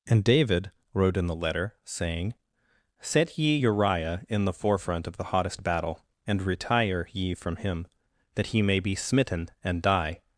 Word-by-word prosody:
And 110 -3 +5
David 105 - +4 0.2
"wrote 95 0 +3
in 90 -2 +1
the 85 - -2
letter, 85 +5 -2
saying, 85 +6 -4 0.7
Set 160 +1 +2
ye 150 -1 +4
Uriah 100 - +2
in 105 -3 +1
the 95 - 0
forefront 90 -3 -1
of 85 - -9
the 90 - -6
hottest 95 +1 -1
battle, 85 -2 -2 0.2
and 100 -3 0
retire 95 -1 +1
ye 95 -2 -2
from 85 -1 -6
him, 90 -3 -4 0.5
that - - -1
he 110 - +2
may 100 -1 +4
be 95 +1 -2
smitten 90 -7 +1
and 90 -2 -2
die.... 90 -4 +2
95 Hz, 170 wpm, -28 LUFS, 85-105 Hz, 0.7 s, And